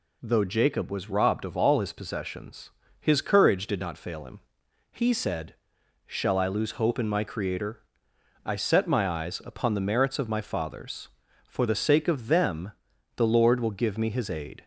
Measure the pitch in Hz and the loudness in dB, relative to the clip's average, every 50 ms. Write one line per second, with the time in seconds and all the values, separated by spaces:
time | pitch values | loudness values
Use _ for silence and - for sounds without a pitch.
0 | _ _ _ _ - 107 117 110 101 92 98 113 120 147 - 117 90 73 98 98 | _ _ _ _ -2 2 2 2 2 2 2 2 2 2 2 0 -4 -4 -6 -6
1 | 90 98 95 101 113 120 - - - 90 85 90 98 139 147 120 101 92 - - | -6 -2 0 2 4 4 2 0 -4 -6 -2 2 4 4 4 4 0 -4 -6 -12
2 | 98 - 95 78 - - - - 55 92 - - - - _ _ _ _ _ _ | -10 -8 -6 -6 -6 -8 -10 -12 -14 -14 -16 -18 -20 -20 _ _ _ _ _ _
3 | - 156 151 135 - - - 202 185 127 101 92 101 - 104 90 95 87 80 - | 0 0 0 0 2 4 4 6 6 6 4 2 -2 -4 -4 -4 -4 -8 -8 -10
4 | - 92 82 78 69 62 58 - _ _ _ _ _ _ _ _ _ _ _ - | -10 -10 -8 -8 -10 -12 -14 -16 _ _ _ _ _ _ _ _ _ _ _ -2
5 | 233 247 233 - - 104 87 82 80 82 - _ _ _ _ _ _ _ _ _ | 0 0 0 0 -2 -4 -4 -4 -6 -10 -14 _ _ _ _ _ _ _ _ _
6 | _ _ - - - 110 95 95 92 95 98 107 110 107 - - 110 117 117 - | _ _ -8 -2 0 2 2 2 2 0 0 -2 -2 -4 -2 0 0 0 2 0
7 | 113 107 104 104 107 - - 113 98 92 92 90 107 104 113 _ _ _ _ _ | -2 0 0 0 -2 -2 -4 -4 -2 -2 -2 -2 -4 -4 -6 _ _ _ _ _
8 | _ _ _ _ _ _ _ _ _ - 104 101 - - 160 180 190 185 151 117 | _ _ _ _ _ _ _ _ _ -6 -4 -4 0 2 2 2 4 4 2 2
9 | 98 92 85 82 80 87 - - - - - - - 120 107 101 95 98 107 120 | 2 0 0 -2 -4 -6 -6 -10 -12 -14 -8 -2 0 0 0 0 0 0 2 2
10 | 135 135 - - 127 110 110 107 104 - - 92 80 78 - 52 - - - - | 0 0 0 -4 -4 -2 -2 -4 -4 -4 -4 -4 -4 -4 -8 -12 -12 -12 -12 -12
11 | - - _ _ _ _ _ _ _ _ _ - 123 107 107 - - - 147 156 | -12 -18 _ _ _ _ _ _ _ _ _ 0 2 2 2 0 4 4 4 4
12 | 151 - 156 131 113 110 147 180 170 107 82 78 87 101 - _ _ _ _ _ | 4 0 -2 -2 0 0 2 2 2 0 -2 -4 -8 -10 -12 _ _ _ _ _
13 | _ _ _ - 117 113 113 117 117 117 123 123 117 113 104 - 120 110 98 107 | _ _ _ 0 2 4 4 6 6 6 4 4 0 -4 0 0 -2 0 0 0
14 | 110 113 101 127 110 - 87 78 73 69 - - - | -2 0 0 -2 -4 -4 -6 -6 -6 -10 -12 -16 -18